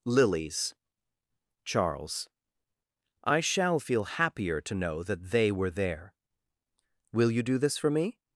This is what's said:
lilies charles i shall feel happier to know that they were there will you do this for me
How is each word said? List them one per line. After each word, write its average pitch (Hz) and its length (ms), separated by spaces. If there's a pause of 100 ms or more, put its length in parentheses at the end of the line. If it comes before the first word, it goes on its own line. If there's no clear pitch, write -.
lilies 98 680 (880)
charles 80 640 (960)
i 147 160
shall 175 400
feel 113 260
happier 98 560
to - 120
know 87 300
that 92 260
they 113 220
were 95 180
there 87 460 (960)
will 117 160
you 117 140
do 127 160
this 143 180
for 151 140
me 160 300 (140)